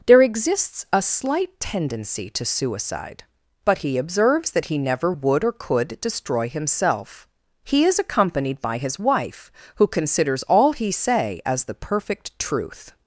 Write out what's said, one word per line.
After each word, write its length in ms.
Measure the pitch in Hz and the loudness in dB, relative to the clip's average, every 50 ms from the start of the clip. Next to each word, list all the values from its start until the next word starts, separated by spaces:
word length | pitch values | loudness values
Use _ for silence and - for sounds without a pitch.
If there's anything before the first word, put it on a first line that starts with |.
| _ | _
There 140 | - 247 254 | 10 10 10
exists 640 | 262 247 214 226 220 320 403 392 - - - - - _ | 10 6 2 -2 -2 -2 -2 -2 -4 -6 -8 -16 -4 _
a 100 | - 196 | -2 0
slight 580 | 190 - - - - 262 285 349 381 370 _ _ | 0 -2 -6 -4 -2 -2 -2 -2 -2 -4 _ _
tendency 680 | - - - 190 160 135 120 110 107 - - - 92 98 | -10 -6 -4 -4 -2 -4 -4 -6 -8 -8 -8 -10 -10 -8
to 120 | _ - 120 | _ -6 -6
suicide, 800 | - - - 139 127 107 98 - - 87 - 80 - - - - _ _ _ _ _ _ _ _ | -4 -4 -2 -2 -4 -4 -4 -6 -6 -6 -8 -8 -12 -16 -18 -20 _ _ _ _ _ _ _ _
but 140 | 214 190 - | 0 2 2
he 180 | - 147 131 | 0 -2 -2
observes 540 | 127 131 165 180 202 214 247 285 320 330 - | -2 -2 -2 0 2 4 4 4 2 -2 -2
that 140 | - 170 - | -2 -2 -2
he 120 | - 160 | -2 -4
never 340 | 147 135 131 127 127 - 175 | -2 0 -2 -2 0 0 -2
would 340 | 185 147 135 135 135 156 185 | -2 0 0 2 2 2 0
or 80 | 240 | -2
could 480 | 226 _ - - 143 120 127 165 113 _ | -4 _ -4 -2 0 0 0 -2 -6 _
destroy 480 | - 233 - - _ - 135 117 117 | -6 -6 -6 -6 _ -2 -2 -2 -2
himself. 800 | 120 131 156 156 151 - - 190 170 123 104 104 - - - - _ _ _ _ _ _ _ _ | -2 -4 -4 -4 -4 -2 0 0 0 0 0 -4 -14 -18 -20 -20 _ _ _ _ _ _ _ _
He 200 | - 277 285 311 | 0 2 4 4
is 160 | 359 370 - | 4 2 0
accompanied 640 | 381 - - 233 196 180 - 143 139 135 135 135 | -4 -2 0 2 2 2 0 -2 -2 -2 -4 -4
by 160 | - 113 113 | -4 -4 -4
his 200 | 120 139 131 - | -4 -4 -6 -6
wife, 540 | - 202 262 277 185 123 - - - - - _ - - - _ | -2 0 0 0 0 -2 -6 -10 -16 -20 -20 _ -20 -20 -20 _
who 100 | - 208 | 2 2
considers 560 | - - - 156 147 - - 160 143 135 131 - | 2 4 -2 -2 -2 0 0 0 0 0 -4 0
all 280 | - 185 202 254 294 | 2 4 4 4 4
he 180 | 294 - 226 202 | 2 0 -4 -4
say 520 | 180 - - 247 247 214 123 104 95 82 - | -4 -4 -2 0 0 0 0 -2 -6 -6 -4
as 200 | - 131 123 - | -4 -2 -2 -4
the 100 | - 107 | -8 -10
perfect 640 | _ - - 202 208 - - 202 _ _ - _ | _ -6 -4 -4 -4 -2 -4 -8 _ _ -18 _
truth. 540 | _ - - 151 120 85 - - - - - _ _ _ | _ -6 -4 -2 -2 -4 -6 -10 -18 -20 -20 _ _ _